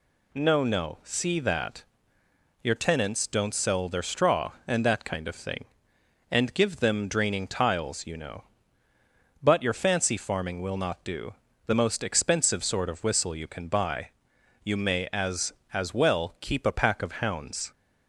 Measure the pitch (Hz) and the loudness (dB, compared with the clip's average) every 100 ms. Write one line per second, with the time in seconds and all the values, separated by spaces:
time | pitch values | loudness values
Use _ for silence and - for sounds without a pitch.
0 | _ _ _ 139 156 151 127 101 80 - | _ _ _ 0 2 4 4 0 -2 -8
1 | - - 175 170 117 80 55 - _ _ | -8 -4 -2 0 0 0 -2 -10 _ _
2 | _ _ _ _ _ _ 120 113 - 156 | _ _ _ _ _ _ 0 2 2 2
3 | 101 113 - 110 104 - - 92 90 90 | 2 -2 0 0 0 0 0 0 0 -4
4 | - - 180 92 - - - 117 117 107 | -4 0 2 2 -2 -10 -2 2 2 0
5 | - 80 82 - - 50 - _ _ _ | -2 -6 -6 -8 -8 -8 -10 _ _ _
6 | _ _ _ 120 123 - 202 156 117 107 | _ _ _ 0 2 0 0 2 2 2
7 | 101 104 104 98 95 - 123 90 73 - | 0 0 0 -2 -4 0 2 2 -4 -8
8 | - 80 73 52 _ _ _ _ _ _ | -10 -10 -10 -14 _ _ _ _ _ _
9 | _ _ _ _ 139 165 123 110 190 180 | _ _ _ _ 4 4 2 2 2 4
10 | - 107 - 95 90 87 95 95 90 85 | 2 -2 -2 -2 -2 -4 -4 -2 -4 -4
11 | - 80 57 - _ _ - 113 117 - | -6 -8 -8 -14 _ _ 0 2 4 0
12 | - - - 170 - 90 - 101 87 78 | 0 0 2 4 4 2 -2 -2 -2 -2
13 | 110 - 92 80 78 - 85 104 90 65 | 0 0 -2 -6 -8 -10 0 0 2 -2
14 | - _ _ _ _ _ 104 101 101 90 | -8 _ _ _ _ _ -4 0 2 0
15 | 90 104 95 90 - - _ 101 92 110 | 0 -2 -2 -2 -6 -8 _ -4 -2 2
16 | 156 92 82 _ - 139 - - 117 101 | 2 2 -2 _ -6 -2 0 2 0 0
17 | 90 - 113 85 65 - - _ _ _ | -6 -4 -2 -4 -8 -10 -10 _ _ _